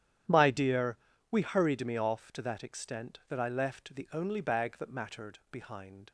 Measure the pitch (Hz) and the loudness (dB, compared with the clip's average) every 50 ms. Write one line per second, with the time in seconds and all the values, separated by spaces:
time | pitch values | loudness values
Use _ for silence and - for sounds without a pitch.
0 | _ _ _ _ _ - 170 160 147 143 127 147 139 131 127 123 123 123 113 _ | _ _ _ _ _ 6 8 8 8 8 6 4 2 2 2 2 0 -2 -4 _
1 | _ _ _ _ _ _ - 220 - - - 196 175 156 139 117 127 120 117 113 | _ _ _ _ _ _ 0 0 0 2 2 2 4 4 2 0 -2 -4 -2 0
2 | 110 110 113 - - - - - 113 120 110 101 - 120 - - - - 127 113 | 0 0 -2 -2 -6 -14 -12 -8 -6 -6 -6 -6 -10 -14 -12 -12 -10 -8 -10 -10
3 | 117 - - - _ _ 147 127 120 120 123 127 135 135 - - _ - 135 139 | -10 -12 -16 -20 _ _ -4 -4 -2 -2 0 0 -2 -2 -4 -10 _ -14 -12 -12
4 | 135 - - 156 175 196 214 214 156 - 120 117 117 120 - - 156 - 123 139 | -10 -8 -6 -6 -4 -4 -4 -4 -2 0 0 0 0 -2 -6 -10 -12 -8 -8 -8
5 | - - - - 110 104 92 - _ _ - 123 - - 113 98 95 95 95 98 | -8 -8 -10 -14 -14 -14 -16 -20 _ _ -14 -14 -12 -12 -14 -14 -14 -16 -18 -20
6 | 101 - | -20 -20